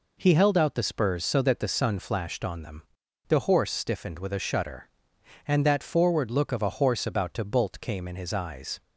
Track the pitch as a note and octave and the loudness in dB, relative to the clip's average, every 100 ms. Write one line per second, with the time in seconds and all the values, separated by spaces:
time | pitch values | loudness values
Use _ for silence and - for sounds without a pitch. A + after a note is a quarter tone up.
0 | _ _ F#3 D#3 G3+ F3+ D#3 - - - | _ _ 4 6 6 4 2 0 -4 0
1 | G#2 F2+ - C#3 C3 A#2+ G#2 - B2 G2 | 0 0 0 0 2 0 -2 0 0 -2
2 | - G2+ F2 - G2 E2+ D2+ D2+ _ _ | -2 -4 -4 -6 -6 -6 -10 -14 _ _
3 | _ _ _ D3 - F3+ G#2 - - G#2 | _ _ _ 0 4 2 2 -4 -4 -4
4 | G2 D#2+ F#2 F#2+ - A2 F2 B1+ - _ | -6 -6 -4 -4 -2 -2 -2 -8 -16 _
5 | _ _ _ - - D3 D3 C#3+ - E3 | _ _ _ -14 0 2 2 0 0 2
6 | F3 E3 A2+ B2 C#3+ A#2+ G2+ - C3+ A#2+ | 2 2 0 0 0 0 -2 2 2 2
7 | A2+ G2 F2+ - G#2 B2 G#2 - - G2 | -2 -2 -2 -4 -2 0 0 -4 -6 -4
8 | F2+ F2+ F2 G#2 F2 C#2 C#2+ - _ | -6 -8 -4 -4 -4 -8 -12 -14 _